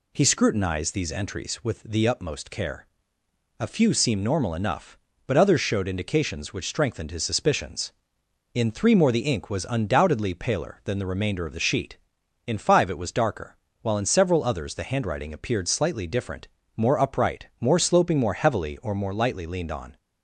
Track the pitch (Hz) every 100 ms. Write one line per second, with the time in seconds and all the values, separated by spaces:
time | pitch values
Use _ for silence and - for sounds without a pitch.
0 | _ - 139 - 240 113 92 78 78 101
1 | 85 87 104 - 50 - 113 - 110 107
2 | 110 127 87 73 - - 85 67 _ _
3 | _ _ _ _ _ _ 110 - 226 143
4 | - 104 104 156 101 80 101 71 - -
5 | _ _ - 135 196 160 - 107 92 92
6 | 90 156 - 76 76 95 - - 139 -
7 | 78 82 - - 151 135 67 - - _
8 | _ _ _ _ _ 117 113 - 226 214
9 | 143 117 139 110 - 98 - 117 104 127
10 | 185 120 101 90 - 95 67 - - 98
11 | 95 92 107 95 82 82 - 120 - -
12 | _ _ _ _ - 107 - 196 95 80
13 | 87 - 110 - - _ _ _ 113 104
14 | 101 - 185 170 120 90 73 - 87 135
15 | 104 73 73 76 - 113 87 - 147 110
16 | 87 120 - 71 - _ _ - 113 143
17 | 135 - 101 67 - _ 120 170 - 175
18 | 175 151 113 90 156 117 76 71 113 101
19 | 98 101 123 92 82 92 80 76 62 -
20 | _ _